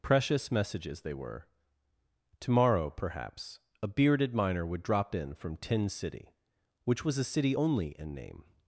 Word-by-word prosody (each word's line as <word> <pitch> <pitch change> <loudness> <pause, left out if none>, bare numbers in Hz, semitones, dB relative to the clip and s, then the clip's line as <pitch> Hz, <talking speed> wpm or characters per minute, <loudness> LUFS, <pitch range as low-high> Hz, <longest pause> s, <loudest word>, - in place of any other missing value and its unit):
Precious 135 +1 +3
messages 105 -4 -2
they 75 - -6
were. 70 -3 -10 0.9
Tomorrow, 120 -10 +4
perhaps, - - -8 0.2
a - - 0
bearded 140 +4 +4
miner 95 -6 +1
would 85 0 -5
drop 100 0 +1
in 75 -7 -4
from 80 -1 -8
Tin 105 0 0
City, - - -8 0.5
which 125 +5 0
was 150 -3 +1
a 135 - +1
city 135 +1 +1
only 140 - +1
in 75 -2 -9
name. 65 - -14
105 Hz, 150 wpm, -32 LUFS, 85-135 Hz, 0.9 s, Tomorrow